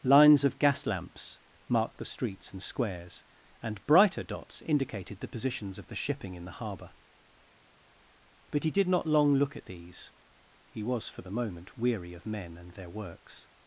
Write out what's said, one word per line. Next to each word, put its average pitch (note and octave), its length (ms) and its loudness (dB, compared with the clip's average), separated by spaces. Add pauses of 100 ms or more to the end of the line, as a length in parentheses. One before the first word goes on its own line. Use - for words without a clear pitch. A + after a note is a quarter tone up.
Lines C#3+ 400 8
of C#3 140 2
gas C#3+ 300 2
lamps - 520 -6 (280)
marked A#2 300 0
the A2+ 80 -6
streets - 460 -6
and F#2+ 100 -10
squares, F2+ 640 -6 (380)
and G#2+ 240 -6
brighter E3+ 380 6
dots - 400 -8
indicated B2+ 560 -2
the B2 80 -8
positions A2 500 -6
of F#2+ 100 -12
the - 80 -12
shipping G2+ 380 -6
in F2 120 -8
the F2+ 80 -10
harbour. G2+ 380 -8 (1600)
But D3 120 0
he D#3+ 80 0
did F#3+ 160 2
not F3+ 200 2
long D3 280 6
look C#3 220 2
at - 120 -12
these; F2 460 -12 (560)
he A2+ 140 -8
was A#2 260 -2
for - 140 -12
the F#2 80 -10
moment G2 480 -6
weary G#2+ 340 0
of F2 140 -12
men F#2+ 300 -6
and F2 160 -14
their F2+ 180 -12
works. F#2 560 -12 (200)